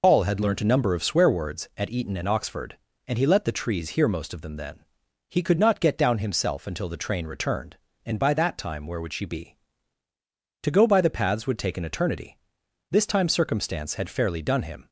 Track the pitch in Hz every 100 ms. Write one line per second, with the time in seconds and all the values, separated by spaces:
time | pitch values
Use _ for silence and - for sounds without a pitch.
0 | 190 135 92 101 104 98 104 131 107 87
1 | - 165 175 90 76 76 - - 101 123
2 | 101 95 92 110 - 82 62 - _ _
3 | - 117 135 202 - - - 92 82 -
4 | 139 87 76 82 80 76 73 - _ _
5 | _ _ _ 180 170 165 220 - 160 -
6 | 135 113 104 - 98 71 - 87 92 82
7 | - 95 80 65 - 87 73 - _ _
8 | - 107 135 151 170 - - 78 76 85
9 | 82 - 92 82 - _ _ _ _ _
10 | _ _ _ _ _ _ - 156 220 196
11 | 170 - 95 110 131 113 95 87 82 -
12 | 170 92 - _ _ _ _ _ _ 202
13 | - 196 175 - 165 113 - 80 76 -
14 | 95 - 110 82 78 131 80 65 -